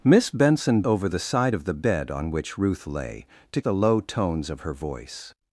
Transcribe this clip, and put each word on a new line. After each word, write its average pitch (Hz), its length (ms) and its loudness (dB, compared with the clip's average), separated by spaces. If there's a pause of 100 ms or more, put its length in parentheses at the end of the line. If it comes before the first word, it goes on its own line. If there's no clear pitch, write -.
Miss - 280 6
Benson 135 540 4
over 101 240 0
the 85 80 -2
side 123 380 0
of 80 100 -4
the 87 100 -4
bed 73 380 -2
on 73 180 -4
which 78 280 -6
Ruth 98 280 0
lay, 64 400 -8 (280)
to 143 80 -2
the 107 120 -2
low 110 240 2
tones 82 500 -2
of 73 120 -8
her 78 120 -6
voice. 67 600 -10 (180)